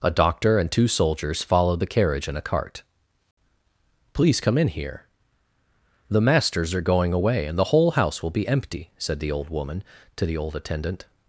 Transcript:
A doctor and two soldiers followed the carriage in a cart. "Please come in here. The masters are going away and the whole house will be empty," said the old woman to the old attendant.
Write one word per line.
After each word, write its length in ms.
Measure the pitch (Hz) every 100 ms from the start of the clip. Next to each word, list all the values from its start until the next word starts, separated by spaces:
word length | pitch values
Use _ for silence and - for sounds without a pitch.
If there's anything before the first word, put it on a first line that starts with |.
A 60 | 82
doctor 480 | 80 85 - 107 110
and 140 | 82
two 160 | - 117
soldiers 560 | - 82 78 76 -
followed 380 | - 90 90 85
the 60 | 92
carriage 440 | - 90 71 73
in 80 | 71
a 40 |
cart. 420 | - 73 - - _ _ _ _ _ _ _ _ _ _ _ _ _
"Please 260 | - 165 123
come 180 | - 127
in 120 | 165
here. 380 | - 69 - _ _ _ _ _ _ _ _ _ _ _
The 120 | 107
masters 520 | 117 156 - 92 82
are 80 | 92
going 300 | 87 90 87
away 340 | 90 98 123 73
and 140 | 85
the 120 | 95
whole 200 | 156 170
house 320 | 143 90 -
will 80 | 82
be 160 | 107 101
empty," 440 | 139 - 73 80 _
said 220 | - 76
the 120 | 76
old 180 | 73 73
woman 340 | 78 71 87 - - - -
to 100 | 85
the 120 | 80
old 180 | 78 80
attendant. 500 | - 80 82 95 - _